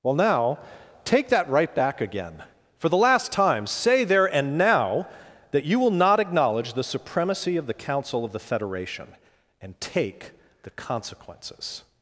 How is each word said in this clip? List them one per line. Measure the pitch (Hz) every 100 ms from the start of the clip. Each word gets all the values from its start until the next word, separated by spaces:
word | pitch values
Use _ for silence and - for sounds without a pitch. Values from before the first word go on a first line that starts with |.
Well, | 127
now, | 143 214 143 120 147 - - - -
take | - 254 277
that | 220 156
right | 139 135
back | - 135 -
again | 104 101 87 80 - _ _ _
for | 165
the | 180
last | 247 254 -
time! | - 190 113 104
Say | - 233 262
there, | 214 190
and | 190 147 139 151
now, | 202 185 101 117 180 - - - _
that | 143
you | 143 240
will | 254
not | 180 185 214
acknowledge | 196 170 127 110 120
the | 120
supremacy | 127 - - 180 175 190 180 175
of | 135
the |
Council | - - 139 131 123
of | 117
the | 107
Federation, | - 113 101 92 92 - - - _ _ _ _
and | 95 90
take | - 185 107 - - - _ _
the | -
consequences! | - - 117 - - - 85 - - - - _ _